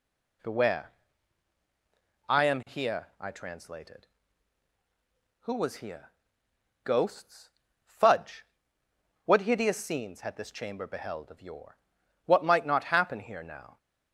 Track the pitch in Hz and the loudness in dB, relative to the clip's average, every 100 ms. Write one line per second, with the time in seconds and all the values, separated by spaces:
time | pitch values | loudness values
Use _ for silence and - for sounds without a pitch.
0 | _ _ _ _ 117 110 120 82 69 _ | _ _ _ _ -8 2 2 2 -6 _
1 | _ _ _ _ _ _ _ _ _ _ | _ _ _ _ _ _ _ _ _ _
2 | _ _ - 139 147 135 - 151 127 98 | _ _ 2 4 4 2 -4 -4 -2 -4
3 | - _ 98 - 92 85 - 82 76 - | -8 _ -12 -10 -12 -12 -14 -14 -14 -20
4 | _ _ _ _ _ _ _ _ _ _ | _ _ _ _ _ _ _ _ _ _
5 | _ _ _ _ - 247 147 - 113 82 | _ _ _ _ -6 -4 -4 -4 -12 -14
6 | - _ _ _ _ _ _ _ - 123 | -18 _ _ _ _ _ _ _ 0 2
7 | 190 - - - - _ _ _ _ _ | 2 -4 -20 -20 -20 _ _ _ _ _
8 | 220 127 - - _ _ _ _ _ _ | 6 6 0 -20 _ _ _ _ _ _
9 | _ _ - 202 196 233 220 185 - 151 | _ _ 4 4 4 2 2 -2 -4 -6
10 | 104 87 110 101 104 - 107 98 92 92 | -6 -10 -10 -10 -12 -10 -10 -8 -8 -8
11 | 104 82 76 78 92 76 - - _ _ | -8 -10 -10 -18 -16 -16 -18 -20 _ _
12 | _ _ - 180 165 170 147 143 - 170 | _ _ 2 2 6 2 4 0 4 2
13 | 180 113 98 95 82 71 - _ _ _ | 2 -6 -10 -12 -12 -14 -18 _ _ _
14 | _ | _